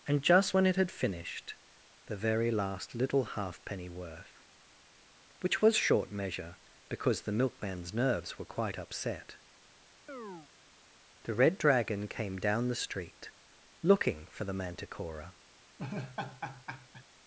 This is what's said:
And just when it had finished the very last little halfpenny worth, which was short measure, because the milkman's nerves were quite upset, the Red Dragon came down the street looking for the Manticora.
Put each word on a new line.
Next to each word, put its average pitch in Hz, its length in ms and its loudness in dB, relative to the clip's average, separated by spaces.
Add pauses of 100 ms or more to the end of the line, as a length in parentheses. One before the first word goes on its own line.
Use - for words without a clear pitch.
And 143 140 4
just 185 340 6
when 190 120 6
it 185 100 4
had 185 160 2
finished - 640 -4 (500)
the 107 120 -6
very 113 340 2
last 98 440 -2
little 127 300 2
halfpenny 92 640 -6
worth, 87 440 -10 (1080)
which - 200 0
was 220 140 6
short - 360 2
measure, 95 460 -6 (320)
because 123 320 0
the - 100 -4
milkman's 98 640 -2
nerves 113 460 -2
were 90 60 -8
quite 104 340 -4
upset, - 580 -8 (1900)
the 113 100 -4
Red 139 240 6
Dragon 110 500 2
came 95 300 -4
down 107 300 2
the 123 60 0
street - 560 -8 (520)
looking 123 480 4
for - 140 -6
the 95 80 -4
Manticora. 90 800 -6 (1900)